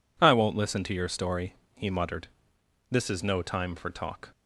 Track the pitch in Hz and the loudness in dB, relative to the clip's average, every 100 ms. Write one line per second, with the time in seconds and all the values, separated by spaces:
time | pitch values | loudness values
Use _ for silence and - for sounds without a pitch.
0 | _ _ 165 120 107 104 104 104 90 92 | _ _ 6 8 4 2 -2 -2 -2 -2
1 | 90 - 90 90 90 - _ - 104 92 | -4 -2 -2 -2 -4 -10 _ -6 -4 -2
2 | 85 82 - _ _ _ _ _ _ 127 | -2 -4 -10 _ _ _ _ _ _ -2
3 | - 95 101 95 85 95 90 85 87 - | 0 -2 0 0 -2 -4 -4 -6 -10 -8
4 | 82 - - _ | -10 -10 -20 _